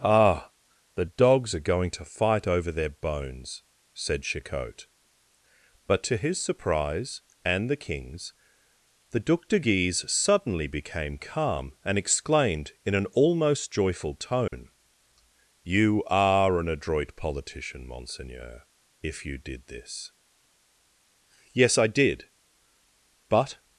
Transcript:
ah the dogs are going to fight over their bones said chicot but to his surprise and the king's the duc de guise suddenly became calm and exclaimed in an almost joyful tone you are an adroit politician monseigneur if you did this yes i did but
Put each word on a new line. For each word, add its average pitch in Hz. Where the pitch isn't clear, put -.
ah 104
the 92
dogs 123
are 76
going 90
to 87
fight 110
over 87
their 78
bones 71
said 73
chicot -
but -
to 123
his 151
surprise 82
and 95
the 143
king's 69
the 117
duc 160
de 208
guise 95
suddenly 98
became 73
calm 78
and -
exclaimed 131
in 101
an 98
almost 151
joyful 90
tone 107
you 104
are 95
an 85
adroit 76
politician 69
monseigneur 62
if 76
you 69
did 65
this -
yes 123
i 113
did 107
but 123